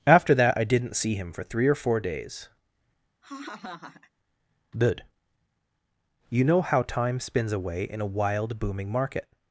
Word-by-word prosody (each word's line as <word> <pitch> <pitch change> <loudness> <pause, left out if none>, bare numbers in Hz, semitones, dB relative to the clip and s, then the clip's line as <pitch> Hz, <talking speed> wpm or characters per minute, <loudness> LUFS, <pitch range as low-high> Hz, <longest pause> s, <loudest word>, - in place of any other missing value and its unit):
After 165 0 +9
that 125 -1 +5
I 115 - +1
didn't 120 0 0
see 110 0 0
him 90 -4 -8
for - - -9
three 120 +3 0
or 145 - +5
four 120 -5 0
days; 430 - -8 2.3
good - - +1 1.3
you 125 +2 +3
know 175 +4 +5
how 130 -7 +2
time 125 +1 -2
spins 115 -3 -2
away 95 -2 -4
in 105 +1 -8
a 105 - -3
wild 105 +3 -2
booming 100 -2 -6
market. 130 +4 -3
115 Hz, 145 wpm, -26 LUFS, 105-130 Hz, 2.3 s, After